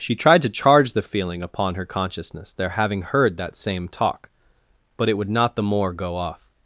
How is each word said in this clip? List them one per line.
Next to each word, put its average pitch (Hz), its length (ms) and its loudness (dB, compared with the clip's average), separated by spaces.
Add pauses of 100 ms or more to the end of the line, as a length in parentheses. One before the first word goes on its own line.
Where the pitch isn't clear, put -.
She 117 140 -2
tried 165 260 6
to 139 80 0
charge 139 440 4
the 104 100 0
feeling 87 400 -4
upon 92 320 -4
her 92 100 -6
consciousness 87 680 -6
their 92 160 -2
having 101 340 -2
heard 113 340 0
that 90 180 -8
same 90 320 -6
talk, - 440 -4 (680)
but 110 120 2
it 113 40 2
would 101 160 -2
not 117 260 0
the 113 60 -2
more 101 320 0
go 87 220 -6
off. 87 240 -6 (260)